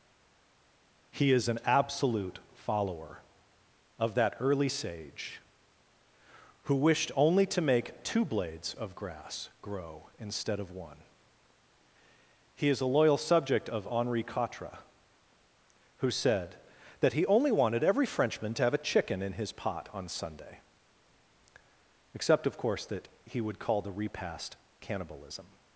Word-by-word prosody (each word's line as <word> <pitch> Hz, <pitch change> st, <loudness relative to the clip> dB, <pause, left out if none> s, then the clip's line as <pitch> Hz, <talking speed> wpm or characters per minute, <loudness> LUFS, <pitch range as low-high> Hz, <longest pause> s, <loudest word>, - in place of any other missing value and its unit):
He 140 Hz, -2 st, +4 dB
is 125 Hz, -2 st, +4 dB
an 115 Hz, 0 st, 0 dB
absolute 130 Hz, -10 st, +2 dB, 0.2 s
follower 90 Hz, -7 st, -4 dB, 0.8 s
of 115 Hz, +1 st, 0 dB
that 120 Hz, -2 st, +3 dB
early 140 Hz, +1 st, +3 dB
sage 85 Hz, -, -6 dB, 1.2 s
who 140 Hz, -, +1 dB
wished 155 Hz, +3 st, +4 dB
only 160 Hz, +8 st, +6 dB
to 180 Hz, -, +1 dB
make 130 Hz, -7 st, +1 dB
two 230 Hz, 0 st, +1 dB
blades 85 Hz, -, -4 dB
of -, -, -9 dB
grass -, -, -9 dB
grow 85 Hz, -6 st, -10 dB
instead 105 Hz, -1 st, -3 dB
of 100 Hz, -3 st, -8 dB
one. 85 Hz, -5 st, -13 dB, 1.5 s
He 145 Hz, -, +2 dB
is 140 Hz, -, +1 dB
a 130 Hz, -, 0 dB
loyal 145 Hz, +2 st, +6 dB
subject 165 Hz, -6 st, +3 dB
of 110 Hz, -4 st, -4 dB
Henri 120 Hz, -1 st, 0 dB
Quatre, -, -, -5 dB, 1.2 s
who -, -, 0 dB
said -, -, +1 dB, 0.4 s
that -, -, +5 dB
he 155 Hz, -, +2 dB
only 235 Hz, +8 st, +5 dB
wanted 115 Hz, -, +3 dB
every 270 Hz, +8 st, +4 dB
Frenchman 110 Hz, -, -1 dB
to 125 Hz, -, -2 dB
have 120 Hz, +3 st, +4 dB
a 150 Hz, 0 st, -1 dB
chicken 95 Hz, -, +2 dB
in 95 Hz, 0 st, -4 dB
his -, -, -5 dB
pot -, -, -6 dB
on 95 Hz, -3 st, -8 dB
Sunday; 80 Hz, -2 st, -8 dB, 1.5 s
except, -, -, +3 dB
of -, -, 0 dB
course, -, -, -2 dB
that -, -, -8 dB, 0.2 s
he 120 Hz, 0 st, -4 dB
would 105 Hz, -2 st, -5 dB
call 105 Hz, -, 0 dB
the 100 Hz, -, -8 dB
repast 95 Hz, -5 st, -7 dB, 0.2 s
cannibalism. -, -, -9 dB
115 Hz, 135 wpm, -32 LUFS, 95-140 Hz, 1.5 s, only